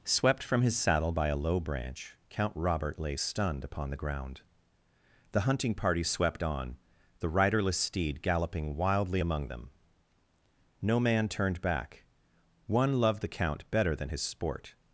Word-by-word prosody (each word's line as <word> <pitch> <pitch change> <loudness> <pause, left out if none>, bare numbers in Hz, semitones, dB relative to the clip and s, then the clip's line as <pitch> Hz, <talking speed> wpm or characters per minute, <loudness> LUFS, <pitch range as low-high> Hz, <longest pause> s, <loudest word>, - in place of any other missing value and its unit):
Swept 130 +1 +4
from 125 -2 +2
his 120 -2 +4
saddle 80 -8 +3
by 80 -2 +1
a 75 - 0
low 80 +5 0
branch, 70 -6 -7
Count 105 0 -2
Robert 80 -3 -1
lay 75 -3 -3
stunned 75 -4 -1
upon 70 +1 -7
the 70 - -5
ground. 70 -3 -6 0.9
The - - +2
hunting 135 -4 +1
party 90 -3 +1
swept - - +1
on, 70 -6 -4 0.4
the 85 - -2
riderless 95 +1 +3
steed 80 -7 -1
galloping 85 -4 -1
wildly 95 +1 +1
among 80 -6 -1
them. - - -12 1.1
No 115 +4 +3
man 115 -2 +3
turned 95 -3 -1
back; 85 -8 -3 0.6
one 130 +4 +3
loved 110 -2 +3
the - - -2
Count 75 -7 -3
better - - +3
than - - -7
his - - -5
sport. - - -4
85 Hz, 155 wpm, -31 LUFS, 75-105 Hz, 1.1 s, Swept